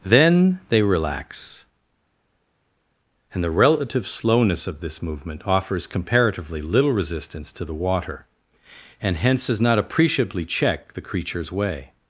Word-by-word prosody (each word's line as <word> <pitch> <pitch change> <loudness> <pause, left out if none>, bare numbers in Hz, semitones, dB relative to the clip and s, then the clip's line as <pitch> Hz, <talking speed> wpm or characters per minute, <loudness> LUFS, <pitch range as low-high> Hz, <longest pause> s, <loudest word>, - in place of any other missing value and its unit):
Then 170 - +6
they 110 -2 +5
relax, 80 -9 -3 1.7
and 90 - -3
the 85 - -1
relative 130 - +3
slowness 110 -6 +1
of 80 -4 -8
this 80 -1 -7
movement 75 -1 -8
offers 95 -2 0
comparatively 95 -6 0
little 130 - +2
resistance 85 - -4
to - - -8
the 80 - -8
water 90 +2 -3 0.7
and 95 -5 -1
hence 130 +6 +2
does 115 -4 0
not 115 -1 +4
appreciably 130 - +1
check 85 - -1
the - - -9
creature's - - -5
way. 90 -9 -4
95 Hz, 130 wpm, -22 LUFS, 85-120 Hz, 1.7 s, Then